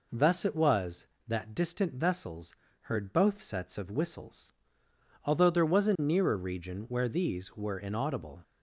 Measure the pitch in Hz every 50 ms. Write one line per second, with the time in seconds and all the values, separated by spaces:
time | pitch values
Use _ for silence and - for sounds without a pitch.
0 | _ _ - 117 139 165 180 - - 190 - 160 160 147 120 101 92 90 85 -
1 | - _ _ _ _ - 113 110 - 107 110 160 175 - - - 202 - 131 127
2 | 156 180 175 - - 90 82 82 85 - - _ _ _ _ _ _ - 113 107
3 | 101 95 _ 165 196 208 196 - - - - 92 87 - - - 95 87 104 131
4 | 170 - - - - - - - - - _ _ _ _ _ _ _ _ _ _
5 | _ _ _ _ _ 147 151 143 180 175 165 175 165 156 170 202 196 214 202 -
6 | 147 147 160 190 190 151 110 92 90 92 92 90 85 92 90 98 110 117 123 123
7 | 127 120 117 175 185 135 92 90 95 - - 107 104 104 98 90 101 98 104 110
8 | 131 156 143 104 80 76 76 90 85 _ _ _